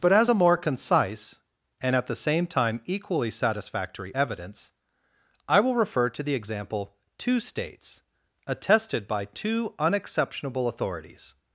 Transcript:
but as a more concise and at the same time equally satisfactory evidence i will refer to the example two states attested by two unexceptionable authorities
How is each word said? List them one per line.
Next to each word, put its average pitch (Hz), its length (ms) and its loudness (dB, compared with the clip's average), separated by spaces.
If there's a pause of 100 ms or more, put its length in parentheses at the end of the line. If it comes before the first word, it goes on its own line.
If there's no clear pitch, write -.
but 175 100 4
as 220 200 6
a 240 60 4
more 175 220 6
concise 135 840 0 (400)
and 131 140 2
at 127 120 2
the 117 80 -2
same 165 320 0
time 117 380 0
equally 175 460 -2
satisfactory 101 840 -4
evidence 101 600 -4 (720)
i 165 140 6
will 247 140 0
refer 135 340 2
to - 120 -6
the 143 120 -2
example 104 640 -4 (200)
two 247 220 0
states - 640 -8 (420)
attested 135 640 0
by 104 160 -2
two 226 560 -4
unexceptionable 147 880 -2
authorities - 680 -6 (180)